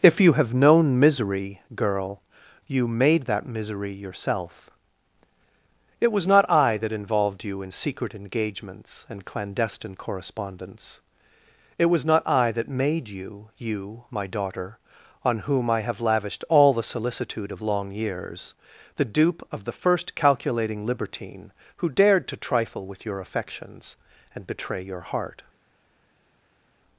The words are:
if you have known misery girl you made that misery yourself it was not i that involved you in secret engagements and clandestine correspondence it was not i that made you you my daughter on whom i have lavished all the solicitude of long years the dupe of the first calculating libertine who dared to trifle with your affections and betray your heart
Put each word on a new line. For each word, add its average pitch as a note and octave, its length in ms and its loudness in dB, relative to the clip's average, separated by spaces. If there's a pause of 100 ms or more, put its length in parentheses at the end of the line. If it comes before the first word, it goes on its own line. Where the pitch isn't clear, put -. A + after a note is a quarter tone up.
if E3+ 160 8
you F3+ 140 8
have A#2+ 220 2
known C#3+ 440 6
misery G2+ 600 2 (160)
girl G2 460 -2 (460)
you B2+ 200 0
made C3 400 2
that G#2 180 -2
misery G#2 480 -6
yourself G2 760 -6 (1300)
it A#3 120 4
was G3+ 140 0
not G3 240 6
i C#3 280 4
that G#2 140 -2
involved G#2 520 0
you G2 180 -6
in F#2+ 80 -8
secret - 460 -6
engagements G2+ 960 -8
and G2 140 -12
clandestine G2+ 680 -6
correspondence F#2+ 1040 -10 (760)
it E3+ 80 2
was E3+ 180 2
not D#3+ 220 4
i B2+ 260 2
that A2 160 -4
made C3+ 420 -2
you G2 360 -12 (140)
you A2 500 -6
my G#2 160 -4
daughter G2 540 -6 (440)
on A#2 160 2
whom B2 300 0
i A2+ 120 2
have G#2+ 200 -4
lavished A2 480 0
all C#3+ 240 8
the A#2 80 0
solicitude A2+ 720 -6
of F#2+ 100 -8
long G2+ 320 -2
years F#2 640 -6 (420)
the C#3+ 80 2
dupe D3+ 460 2
of G#2 140 -10
the A2+ 120 -6
first - 380 0
calculating A#2 680 0
libertine G2+ 680 -6 (240)
who E3+ 140 -2
dared F#3+ 400 4
to B2 80 -8
trifle A2+ 500 -2
with F#2+ 180 -12
your G2 140 -4
affections - 760 -10 (360)
and G2 140 -12
betray G#2 340 -6
your F#2 200 -8
heart - 420 -6 (1600)